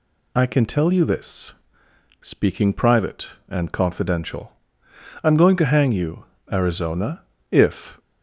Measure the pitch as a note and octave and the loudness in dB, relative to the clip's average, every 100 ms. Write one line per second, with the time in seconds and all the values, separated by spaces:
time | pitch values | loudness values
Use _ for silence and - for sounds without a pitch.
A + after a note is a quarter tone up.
0 | _ _ _ B2+ B2+ B2 A2+ D3 E3 F#3 | _ _ _ -2 0 2 0 0 0 2
1 | C3+ F2 - - - - _ _ _ _ | 0 -2 -4 -8 -8 -12 _ _ _ _
2 | _ _ - - G2+ - G2+ - A#2 A#2+ | _ _ -16 -2 -2 0 -2 2 2 2
3 | F2+ - - - _ F#2+ E2 - F2+ - | 0 -8 -16 -16 _ -6 -4 -2 -2 -2
4 | F#2 E2+ D#2+ - - _ _ _ _ - | -2 -2 -4 -10 -12 _ _ _ _ -20
5 | - - D#3 D3+ F3+ F3+ C3 D3 C#3 G2+ | -20 -4 0 4 4 4 2 2 2 0
6 | E2 - - _ _ G2 F#2 F2 E2 E2+ | -4 -8 -20 _ _ 0 0 0 -4 -2
7 | A2 E3+ _ _ _ D#3+ F#2+ - - - | -4 -6 _ _ _ 4 4 2 -20 -20
8 | _ _ | _ _